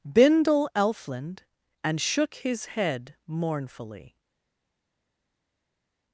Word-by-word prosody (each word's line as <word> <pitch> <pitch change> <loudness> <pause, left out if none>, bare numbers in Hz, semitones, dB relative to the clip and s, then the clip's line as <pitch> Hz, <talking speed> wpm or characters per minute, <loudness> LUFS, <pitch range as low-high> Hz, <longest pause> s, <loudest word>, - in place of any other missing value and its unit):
Bindle 295 - +6
elfland 185 - -3 0.4
and 155 0 -1
shook 300 - +1
his 250 -4 -6
head 145 - -3
mournfully. 140 - -7
165 Hz, 70 wpm, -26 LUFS, -, 0.4 s, Bindle